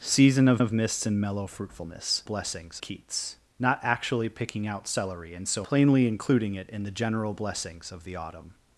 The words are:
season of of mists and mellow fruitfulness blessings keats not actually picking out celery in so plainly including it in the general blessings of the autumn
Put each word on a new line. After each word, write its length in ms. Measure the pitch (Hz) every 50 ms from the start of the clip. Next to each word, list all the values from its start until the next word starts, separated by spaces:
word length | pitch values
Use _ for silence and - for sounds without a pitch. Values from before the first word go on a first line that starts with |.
| -
season 440 | - - - 135 135 131 139 131
of 160 | 131 127
of 160 | 107 123 107 110
mists 340 | 110 110 107 - - -
and 140 | 110 104 101
mellow 260 | 104 101 101 101 98
fruitfulness 760 | 92 - - 101 95 - - 82 82 85 - - - - -
blessings 580 | - - 107 101 90 - - 87 82 85 - -
keats 560 | - - 98 - _ _ - - - - - _ _ _ _ _
not 200 | 123 127 139 -
actually 480 | - 120 120 - - - 131 117 113 113
picking 360 | - - 117 - - 110 104
out 220 | 107 104 98 - -
celery 460 | - 120 101 95 92 87 85 82 85
in 100 | 87 95
so 220 | - - 110 95
plainly 440 | - 143 139 143 143 135 135 127
including 460 | 117 110 98 - - 139 120 110 104 98
it 160 | 95 92 -
in 140 | 110 104 101
the 80 | 101
general 420 | 95 - 117 113 110 113 110 107 101
blessings 580 | 87 107 101 95 - - 90 82 82 - -
of 140 | 95 87 82
the 100 | 92 90
autumn 380 | 87 82 80 85 82 78 85 90 _ _ _ _